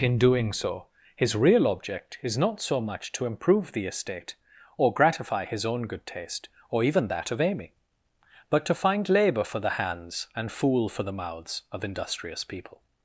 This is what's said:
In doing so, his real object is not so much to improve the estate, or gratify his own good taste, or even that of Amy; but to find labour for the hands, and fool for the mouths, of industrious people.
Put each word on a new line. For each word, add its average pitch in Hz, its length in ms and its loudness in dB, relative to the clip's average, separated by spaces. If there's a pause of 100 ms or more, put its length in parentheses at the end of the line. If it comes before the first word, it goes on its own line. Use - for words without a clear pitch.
In 123 160 2
doing 123 340 4
so, 98 360 -4 (280)
his 113 200 0
real 143 320 6
object - 560 -4
is 113 120 -2
not 170 240 0
so - 220 -2
much 104 300 -6
to - 160 -4
improve 175 440 2
the 104 140 -2
estate, - 500 -8 (400)
or 127 160 4
gratify 113 540 2
his 104 180 -4
own 117 220 -2
good 101 220 -10
taste, - 420 -10 (220)
or 117 120 2
even 147 260 2
that 85 200 -4
of 117 100 -4
Amy; 151 340 -2 (760)
but 151 160 2
to - 80 0
find 196 340 0
labour 190 360 4
for - 180 -4
the 101 160 -2
hands, 87 580 -6
and 113 160 -6
fool 127 380 2
for - 140 -6
the 98 100 -4
mouths, 87 580 -8
of 95 140 -6
industrious 92 600 -6
people. - 360 -12 (240)